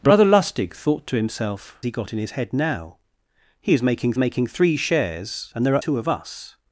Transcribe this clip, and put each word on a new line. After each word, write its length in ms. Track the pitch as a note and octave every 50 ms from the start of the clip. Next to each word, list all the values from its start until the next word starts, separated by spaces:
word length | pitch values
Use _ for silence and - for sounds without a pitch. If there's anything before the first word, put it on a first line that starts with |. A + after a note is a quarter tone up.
| -
Brother 220 | C#3 G3+ G#3 G#3+
Lustig 480 | G3 G#3 G3+ F3+ - - - G2+ F2 -
thought 320 | - - D3+ D3+ D3+ _
to 80 | - C3
himself, 640 | A#2 A2 G#2+ - - A2+ G#2 G2+ G2 - - - _ -
"He 80 | B2
got 200 | A2+ A#2+ G#2 -
in 80 | A2+ G#2+
his 120 | G#2+ G#2+
head 220 | - C#3 A#2+ - -
now? 440 | C3 D3+ E3 C3+ F2 E2 D#2+ - _ _ _ _ _ _ _ _ _ _ _ _ _
He 120 | _ D#3+ D#3
is 80 | B2
making 320 | A#2+ B2 A#2+ A#2+ - A#2+ A#2+
making 320 | C3 B2+ A#2+ - C3 B2
three 300 | A2+ - - F3+ F3+ D#3
shares, 760 | C#3+ - - E3+ D#3 A#2 F2 D#2+ E2 F#2+ A2+ - - - - -
and 120 | A#2 A#2+
there 80 | C3+ C3+
are 100 |
two 240 | C3 - D#3+ C#3+ A#2+
of 100 | A2 E3
us!" 480 | C#3 D#2+ - - - - - - _ _ _ _